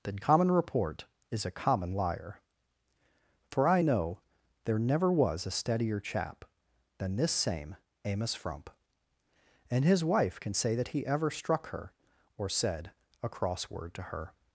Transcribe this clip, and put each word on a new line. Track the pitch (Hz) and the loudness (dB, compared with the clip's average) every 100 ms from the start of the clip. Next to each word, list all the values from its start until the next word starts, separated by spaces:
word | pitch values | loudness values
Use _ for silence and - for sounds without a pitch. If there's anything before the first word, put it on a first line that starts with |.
"Then | - 98 | -6 -4
common | - 160 180 | 4 6 6
report | 180 170 127 82 - - _ _ | 4 2 0 0 -4 -16 _ _
is | 107 | -4
a | 95 | -4
common | - - 107 90 | -2 2 2 0
liar; | 95 90 85 85 - _ _ _ _ _ _ _ _ _ _ _ | 0 -2 -2 -8 -16 _ _ _ _ _ _ _ _ _ _ _
for | - 143 | 2 4
I | 180 | 4
know | 160 113 82 95 _ _ _ _ | 4 2 0 -6 _ _ _ _
there | - 110 | -2 0
never | 117 151 180 | 2 4 4
was | 175 110 82 95 | 4 4 2 -4
a | |
steadier | - - 113 113 104 | -4 -2 0 0 -2
chap | - 107 85 - - _ _ _ _ _ | -2 -4 -4 -10 -20 _ _ _ _ _
than | 95 | -4
this | 98 165 | 0 0
same | - - 82 73 - _ _ | 0 -2 -2 -8 -14 _ _
Amos | 104 101 117 | -4 -2 -2
Frump; | - 90 73 - _ _ _ _ _ _ _ _ _ _ | -4 -8 -10 -14 _ _ _ _ _ _ _ _ _ _
and | 123 | 2
his | 147 190 | 4 4
wife | 160 208 98 - | 4 2 0 -2
can | 107 | -6
say | 98 117 117 | -2 0 0
that | 123 | -2
he | 143 - | -4 -2
ever | 147 156 | 0 0
struck | - - 160 - | -4 -2 -2 -2
her, | 80 92 _ _ _ _ - | -10 -12 _ _ _ _ -6
or | 98 | -4
said | - 110 80 78 _ _ _ | 0 -2 -2 -10 _ _ _
a | - | -8
cross | - 95 90 - | -2 -2 -2 -8
word | 85 85 | -8 -10
to | - | -12
her. | 90 82 80 _ _ | -10 -8 -10 _ _